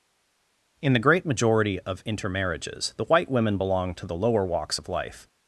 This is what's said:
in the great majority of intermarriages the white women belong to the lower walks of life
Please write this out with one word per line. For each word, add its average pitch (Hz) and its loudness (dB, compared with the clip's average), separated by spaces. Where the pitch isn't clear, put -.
in 135 4
the 120 4
great 160 4
majority 110 2
of 92 -8
intermarriages 95 -4
the 110 -4
white 165 2
women 110 2
belong 92 0
to - -12
the 85 -6
lower 104 2
walks 82 -4
of 76 -10
life 71 -6